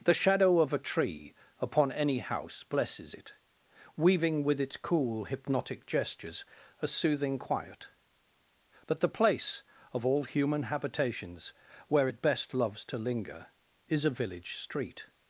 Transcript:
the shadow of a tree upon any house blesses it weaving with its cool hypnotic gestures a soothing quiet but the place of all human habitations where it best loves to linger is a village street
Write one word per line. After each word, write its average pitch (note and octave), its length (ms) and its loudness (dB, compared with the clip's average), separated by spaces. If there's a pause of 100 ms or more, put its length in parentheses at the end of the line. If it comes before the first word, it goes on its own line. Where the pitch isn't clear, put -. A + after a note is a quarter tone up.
the E3+ 120 6
shadow F#3+ 440 6
of D3 140 4
a C#3 60 0
tree D#2+ 560 -2 (240)
upon C3+ 320 2
any D3 280 0
house - 440 -4
blesses A2 500 -4
it - 220 -14 (640)
weaving D#3+ 480 4
with C#3+ 160 2
its C3+ 160 -4
cool A#2 480 0
hypnotic B2+ 600 -4
gestures - 600 -4 (360)
a D3+ 60 -2
soothing C#3+ 500 0
quiet A2 520 -6 (960)
but D#3 140 -4
the F3 80 2
place - 560 0 (300)
of A#2+ 120 -2
all C3+ 200 2
human D3 380 0
habitations A#2+ 880 -4 (360)
where C#3+ 200 4
it B2 140 -4
best - 340 0
loves A2+ 300 0
to - 140 -6
linger A2 500 -4 (400)
is D3+ 160 0
a D3+ 60 4
village F#2+ 460 -6
street - 500 -8 (240)